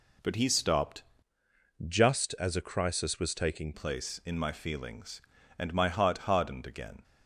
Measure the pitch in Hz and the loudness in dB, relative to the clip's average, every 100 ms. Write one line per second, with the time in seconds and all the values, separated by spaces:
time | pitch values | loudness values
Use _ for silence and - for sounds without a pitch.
0 | _ _ - 98 127 - - 78 71 - | _ _ -4 2 2 4 4 2 2 -6
1 | _ _ _ _ _ _ _ _ 82 92 | _ _ _ _ _ _ _ _ -4 6
2 | 117 135 - - 92 87 - - 90 - | 6 6 -4 -2 -2 -2 -2 0 0 0
3 | 78 - 85 - 82 - 76 - 78 65 | -4 -2 -4 0 -2 -2 -8 -6 -6 -6
4 | - - - 85 78 - 85 73 62 57 | -6 -10 -6 -2 -2 -4 -6 -6 -6 -12
5 | - - _ _ _ - 87 90 90 85 | -16 -18 _ _ _ -8 -2 2 2 4
6 | 95 85 - 95 80 65 64 - 57 - | 2 2 2 2 2 -6 -12 -12 -12 -14
7 | _ _ | _ _